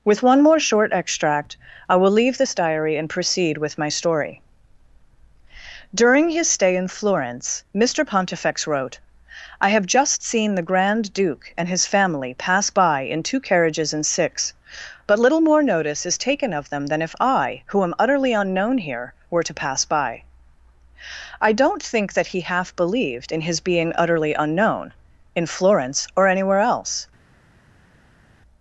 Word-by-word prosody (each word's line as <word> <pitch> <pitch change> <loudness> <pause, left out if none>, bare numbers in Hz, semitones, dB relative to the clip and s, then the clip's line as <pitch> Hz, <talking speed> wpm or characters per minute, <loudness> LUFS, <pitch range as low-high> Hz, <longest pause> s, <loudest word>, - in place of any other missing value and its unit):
With 210 +1 +2
one 260 +2 +7
more 315 +2 +7
short 215 -6 +2
extract 150 -4 -2 0.3
I 185 - +4
will 190 +2 +5
leave 235 +6 +2
this 270 -2 0
diary 155 -3 -1
and 155 +1 -4
proceed 175 -2 -1
with 150 0 -5
my 150 -1 -3
story. 155 0 -2 1.5
During 255 - +5
his 330 0 +1
stay 190 - +3
in 185 0 -2
Florence 185 - -3
Mister 240 +9 +1
Pontifex 185 - -2
wrote: 140 -4 -4 0.6
"I - - +4
have 215 -1 +2
just 265 +10 +3
seen 215 -3 -1
the 175 -2 -3
Grand 195 +3 0
Duke 185 - -3
and 170 +1 -4
his 185 -2 +2
family 165 -11 0
pass 185 +9 +1
by 180 -8 +3
in 155 +4 -5
two 265 +12 -2
carriages 165 - +1
and 155 0 -4
six, - - -1 0.5
but 205 +1 +3
little 255 +7 +4
more 305 -1 +5
notice 160 - -1
is 175 - +1
taken 275 +1 -2
of 145 -2 -7
them 145 0 -5
than 155 +2 -2
if 160 - -7
I, 260 +2 0
who 200 -1 0
am 175 -1 -2
utterly 270 -3 +2
unknown 200 +4 0
here, 125 - -9 0.2
were 170 -1 0
to - - -7
pass - - -2
by." - - -3 1.2
I 215 0 +4
don't 295 - +1
think 210 -5 -2
that 180 0 -1
he 185 - -3
half 180 +1 -4
believed 175 - -3
in 160 - -3
his 165 0 -2
being 170 -1 -1
utterly 165 -3 +1
unknown 155 +9 -1 0.4
in 175 -2 -1
Florence 185 -6 +1
or 190 - +5
anywhere 195 +1 +2
else! - - -1
185 Hz, 160 wpm, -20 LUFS, 160-220 Hz, 1.5 s, one